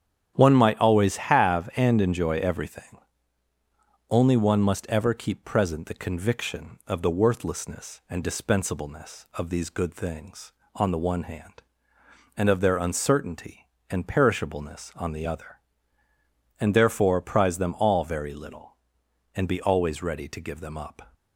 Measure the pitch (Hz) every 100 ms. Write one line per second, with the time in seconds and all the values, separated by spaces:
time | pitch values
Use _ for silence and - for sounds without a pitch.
0 | _ _ _ - 135 131 110 - 113 107
1 | 101 - - 139 98 87 90 - 127 113
2 | 92 87 80 80 92 90 80 - - -
3 | _ _ _ _ _ _ _ _ _ _
4 | _ 113 127 123 104 104 101 95 - 110
5 | 117 113 - 92 - 117 92 78 82 -
6 | - 87 104 120 - - 82 - - 90
7 | 90 85 113 117 82 78 - - - -
8 | _ 90 82 - - 101 - 80 73 76
9 | - - _ - 87 87 80 - 87 -
10 | 90 80 87 - - _ _ - 98 85
11 | 87 87 82 78 - - _ _ _ _
12 | _ - _ - 101 92 95 90 87 -
13 | - 139 87 82 - - _ _ _ 92
14 | - - 127 - 71 73 73 80 - -
15 | 82 78 80 78 - - _ _ _ _
16 | _ _ _ _ _ _ 107 107 113 -
17 | 98 90 - 107 95 87 87 - 110 90
18 | 82 78 73 73 76 76 - _ _ _
19 | _ _ _ - 92 90 101 92 85 73
20 | 87 76 73 - 80 76 78 78 73 -
21 | - _ _